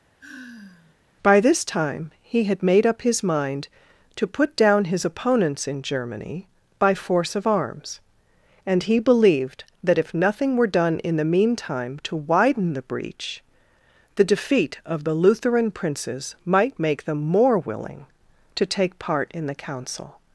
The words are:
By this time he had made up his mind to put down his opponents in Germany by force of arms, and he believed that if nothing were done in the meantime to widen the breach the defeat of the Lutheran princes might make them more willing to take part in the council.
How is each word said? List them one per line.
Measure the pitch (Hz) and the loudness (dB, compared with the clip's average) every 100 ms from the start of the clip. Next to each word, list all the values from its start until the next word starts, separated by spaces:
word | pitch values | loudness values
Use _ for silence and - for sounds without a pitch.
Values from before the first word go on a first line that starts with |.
| _ _ - 262 247 233 202 170 _ _ _ _ | _ _ -20 -18 -18 -20 -20 -20 _ _ _ _
By | 202 202 | 4 6
this | 240 330 | 6 0
time | - 185 151 127 160 _ | -2 -4 -4 -4 -10 _
he | _ 233 | _ -2
had | 202 190 | 0 0
made | 185 190 226 | 4 4 4
up | 226 | 0
his | 240 226 | -2 0
mind | 190 156 139 139 - _ _ _ _ - | 0 -2 -2 -6 -10 _ _ _ _ -6
to | 202 | -6
put | - 302 - | 0 -2 4
down | 214 208 180 | 4 4 2
his | 180 | -2
opponents | 170 - 247 254 165 139 - | -4 -4 0 2 0 -2 -6
in | 139 | -6
Germany | 135 135 120 107 - 156 - _ _ _ | -4 -4 -4 -10 -10 -12 -14 _ _ _
by | 196 | 2
force | 196 - 175 170 208 | 2 0 0 0 -2
of | 220 | 0
arms, | 202 127 147 - - _ _ _ _ _ _ | 0 -2 -8 -16 -18 _ _ _ _ _ _
and | - 185 | -2 -2
he | 185 226 | 2 2
believed | 226 240 214 143 131 - - _ | 4 6 6 4 -2 -10 -20 _
that | 180 165 | 0 0
if | 156 | 0
nothing | 165 185 214 269 247 | 0 0 0 -2 0
were | 233 | 2
done | 175 170 160 | 2 0 0
in | 170 160 | -2 -2
the | |
meantime | 156 175 220 233 - 131 123 143 | 2 2 2 0 -4 -6 -6 -10
to | - 165 | -10 -10
widen | 147 170 247 262 175 | 0 2 2 2 -2
the | 131 | -4
breach | - 120 113 - - - _ _ _ _ _ _ _ - | -6 -8 -8 -10 -14 -14 _ _ _ _ _ _ _ 2
the | |
defeat | 190 196 - 277 147 - | 2 2 2 0 0 -6
of | - 160 | -8 -6
the | 151 | -2
Lutheran | 160 185 226 247 233 226 | 4 4 4 0 0 0
princes | - 170 143 - 127 - - | -2 -6 -6 -8 -10 -12 -12
might | 170 190 240 - | 0 2 2 -2
make | 156 143 | -2 -2
them | - 151 | -4 -4
more | 151 185 262 214 | 0 2 4 2
willing | - 107 117 143 143 _ _ _ _ | -2 -8 -10 -14 -20 _ _ _ _
to | - 185 | -4 -4
take | - 180 _ | 0 -2 _
part | - 151 - | -4 -4 -4
in | 170 147 | -6 -8
the | |
council. | 135 - 131 127 - - - _ | -8 -10 -10 -10 -14 -16 -20 _